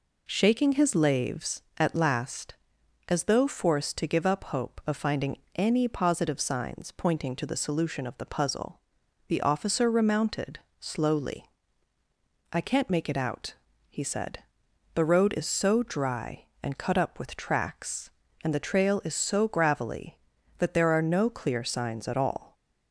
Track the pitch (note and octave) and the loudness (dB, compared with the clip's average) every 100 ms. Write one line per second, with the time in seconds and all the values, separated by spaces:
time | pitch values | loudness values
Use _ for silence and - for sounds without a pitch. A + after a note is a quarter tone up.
0 | _ _ - - F#3+ A3+ C#4+ C4+ D4+ E3+ | _ _ -8 2 4 6 2 4 4 4
1 | D#3 C3 A#2 D#3 - - _ - D#3+ E3 | 4 4 0 -4 -8 -10 _ 0 0 2
2 | D#3+ A#2+ B2+ - - - _ _ _ _ | 2 2 -4 -10 -14 -20 _ _ _ _
3 | - F3 - A3+ C#4 - F3+ D3 - - | -2 0 4 4 2 0 2 2 -2 -6
4 | D3+ E3 F#3 F#3+ - C3+ A#2+ - - C#3+ | 0 0 0 -2 -4 -4 -4 -6 -6 -2
5 | D3 C#3+ C#3 - _ - G#3 B3 B3 - | 0 0 -2 -6 _ -2 2 2 0 2
6 | F3+ E3 D#3 C3+ - B2+ C#2 - - - | 0 2 -2 -2 -2 -2 -4 -8 -14 -2
7 | F3 D#3 C3 B2+ E3 - - D3 E3 - | 0 0 -2 -6 -6 -4 -2 -2 -2 -4
8 | B2 - - - C#3 - - - _ _ | -8 -8 -8 -2 -2 -2 -8 -12 _ _
9 | _ _ _ - - D3 G#3 - A#3 A3+ | _ _ _ 0 0 0 -2 0 2 4
10 | G#3+ G#3+ A3 - - D#3+ _ _ - - | 4 2 0 -2 -10 -12 _ _ -10 0
11 | D#3 D3+ C3+ - - _ _ _ _ _ | 2 2 -2 -8 -14 _ _ _ _ _
12 | _ _ _ _ _ E3+ - C#4 C4 F3 | _ _ _ _ _ -6 0 0 2 0
13 | - C#3 B2 - - - _ _ _ - | 0 -2 -2 -6 -12 -16 _ _ _ -8
14 | C#3 G#2 - - _ _ _ _ _ - | -6 -4 -6 -10 _ _ _ _ _ -2
15 | D#3+ F3 G3+ - D3+ - G3 A3+ A#3 D3+ | 4 4 4 0 -4 0 2 2 0 -2
16 | C3+ A#2+ A2+ - _ _ C#3+ C#3+ - F3+ | -2 -2 -8 -12 _ _ -8 -4 0 0
17 | E3 - B2 - - C#3 E2+ - - - | 0 -4 -12 -10 -2 0 0 -6 -10 -10
18 | - _ _ _ D#3+ D3 - F#3+ F#3+ G3+ | -12 _ _ _ -2 -2 0 2 2 0
19 | E3 - - G3 A3 E3 D#3 C#3+ A2+ - | -2 -4 -2 0 0 2 2 2 -2 -6
20 | - _ _ _ _ _ F3 E3+ E3 D#3+ | -10 _ _ _ _ _ 0 4 4 4
21 | D#3+ F3 A#3 - D3 A#2+ A#2+ - A#2+ A2 | 4 2 0 0 -2 -2 -2 -2 -4 -4
22 | A2+ B2 C3+ - - _ _ _ _ | -2 0 0 -2 -10 _ _ _ _